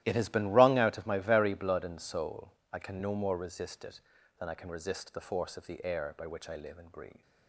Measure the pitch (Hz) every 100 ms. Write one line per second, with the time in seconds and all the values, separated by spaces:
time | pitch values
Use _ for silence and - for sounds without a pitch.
0 | - 104 104 110 104 107 131 127 113 -
1 | 110 101 95 113 104 98 95 92 87 85
2 | - 87 78 - - _ _ 92 - 95
3 | 101 104 101 90 90 - 90 - - -
4 | _ _ _ _ 87 80 92 85 87 92
5 | - - - 90 85 - - 85 90 85
6 | 73 76 80 80 - 78 73 85 82 78
7 | 64 - _ _